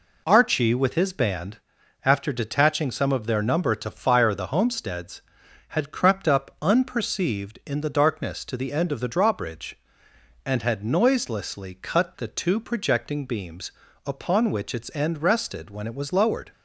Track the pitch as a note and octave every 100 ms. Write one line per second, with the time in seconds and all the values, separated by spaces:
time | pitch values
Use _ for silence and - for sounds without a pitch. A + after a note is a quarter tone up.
0 | _ _ - G#3+ A#3+ - A#2 B2 C3 D#3+
1 | F#3+ - A2 F2 F2+ A2 _ _ _ _
2 | C3+ C#3 - B2 A2 - D3+ - D3 -
3 | C#3 C3+ A2 A2 G#2+ D#3 D3+ A2 A2 -
4 | - B2 A2+ G2+ F#2 D#3 A#3+ - G2+ F2
5 | F2 - _ _ - - _ D#3 C#3+ -
6 | F#3 F#3+ - C#3 - _ D#3 A#3+ B3+ A#3+
7 | - - E3+ G2+ G2+ - - D3 D3 C#3
8 | D3+ D3+ A2 - - A#2 C3 D3 E3+ B2+
9 | A#2+ E3+ G#3+ - E2+ E2 - - _ _
10 | _ - _ _ - B2+ - G#2 G#2+ D#3+
11 | A#3+ C4+ - G#2+ - - F#2+ F#2 - E3+
12 | F3+ - A2+ - E3+ G#3+ - A3+ E3 A#2
13 | - D3 C3 A2 F2+ E2+ - _ - _
14 | - - - G3 A#3 A2 - A#2 - D3
15 | D#3 D#3 E3 A3 - E2+ E2+ G2+ G#2+ B2
16 | C#3+ F3+ A3+ F2+ C2 _